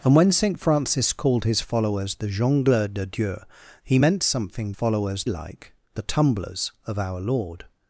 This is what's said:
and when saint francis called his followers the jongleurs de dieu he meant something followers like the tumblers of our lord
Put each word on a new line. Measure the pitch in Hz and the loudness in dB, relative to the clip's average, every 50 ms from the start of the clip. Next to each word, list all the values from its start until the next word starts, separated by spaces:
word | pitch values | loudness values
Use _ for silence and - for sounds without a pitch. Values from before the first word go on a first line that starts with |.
| - | 6
and | 131 139 | 6 6
when | 156 180 196 | 6 6 6
saint | 180 - 214 208 180 - | 4 2 2 0 -2 -2
francis | - 165 151 147 135 - - 139 117 - - | 0 0 0 2 0 0 0 2 2 0 0
called | - - 139 123 117 - | 0 0 2 2 2 2
his | 110 110 - | 0 0 0
followers | - - - 117 110 107 101 98 98 98 - | -2 -2 -2 0 0 0 0 -2 -2 -4 -4
the | _ 110 | _ -4
jongleurs | 104 98 101 117 131 143 143 131 135 127 110 107 101 101 | -6 -2 0 0 2 2 2 4 4 2 2 0 -2 -4
de | 101 95 | -6 -6
dieu | 92 - - 110 98 90 - - - - - - - - _ _ | -6 -4 -4 -4 -4 -4 -8 -14 -20 -20 -20 -20 -20 -20 _ _
he | - 131 | 0 2
meant | 131 135 160 196 185 | 4 4 2 2 2
something | - - - 131 107 87 - - 110 101 | 0 0 0 -2 -4 -6 -6 -8 -8 -8
followers | 98 - 120 117 110 104 101 98 98 98 - | -6 -2 -2 0 0 0 -2 -2 -4 -4 -4
like | 123 95 80 78 82 - _ - - _ _ _ _ _ | -4 -4 -6 -8 -14 -16 _ -20 -20 _ _ _ _ _
the | 107 | -10
tumblers | - - - 151 151 143 117 98 85 - 87 - - - _ _ _ | -8 -4 0 2 2 2 2 0 -4 -8 -6 -6 -6 -6 _ _ _
of | - 104 | -8 -6
our | 104 98 95 92 90 | -4 -4 -4 -6 -6
lord | 95 107 131 127 101 82 82 80 - - _ _ _ | -4 -4 -2 -4 -4 -6 -10 -16 -18 -20 _ _ _